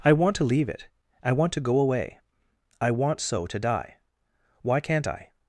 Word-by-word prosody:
I 150 Hz, -, +9 dB
want 180 Hz, +7 st, +4 dB
to 160 Hz, -, +1 dB
leave 140 Hz, +3 st, +2 dB
it. -, -, -10 dB, 0.4 s
I 125 Hz, -, +1 dB
want 160 Hz, +6 st, +2 dB
to 155 Hz, -, -1 dB
go 130 Hz, -1 st, +2 dB
away: 130 Hz, -4 st, 0 dB, 0.6 s
I 115 Hz, +1 st, +2 dB
want 140 Hz, +6 st, 0 dB
so 85 Hz, -, -2 dB
to 105 Hz, -, -6 dB
die: 120 Hz, +1 st, -2 dB, 0.6 s
Why 125 Hz, +4 st, +1 dB
can't 155 Hz, -1 st, 0 dB
I? -, -, -7 dB
135 Hz, 195 wpm, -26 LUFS, 120-155 Hz, 0.6 s, I